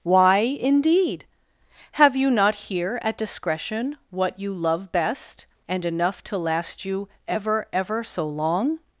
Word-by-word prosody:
Why 185 +2 +7
indeed? 285 - +2 0.7
Have 290 -3 +7
you 270 0 +3
not 210 -2 +4
here 200 +2 -4
at 220 0 -1
discretion 220 - -3
what 185 0 -2
you 200 0 -4
love 170 0 -2
best, 175 +8 -2 0.2
and 185 -1 -3
enough 170 +2 -1
to 200 - -4
last 165 +2 -3
you 195 +1 -4 0.2
ever, 215 0 -1
ever 215 +5 -1
so 160 - -3
long? 170 - -1
195 Hz, 140 wpm, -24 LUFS, 175-230 Hz, 0.7 s, Why